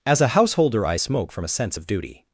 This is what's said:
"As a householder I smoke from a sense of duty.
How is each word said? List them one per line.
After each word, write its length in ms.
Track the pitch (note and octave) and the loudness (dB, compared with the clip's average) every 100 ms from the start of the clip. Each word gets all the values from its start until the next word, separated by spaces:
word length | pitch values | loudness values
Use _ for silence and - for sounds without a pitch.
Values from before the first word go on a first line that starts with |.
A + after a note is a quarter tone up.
"As 160 | - C#3+ | 2 2
a 100 | C3+ | 4
householder 540 | F#3+ A3+ - D#3 A2 | 4 2 2 2 2
I 140 | E2 | 0
smoke 340 | E2+ - C3+ F2 | -2 -2 -4 -4
from 160 | - | -8
a 60 | E2 | -6
sense 300 | - A#2 - | -4 -4 -6
of 100 | D#2+ | -4
duty. 360 | G2 A#1+ A#1+ _ | -6 -6 -16 _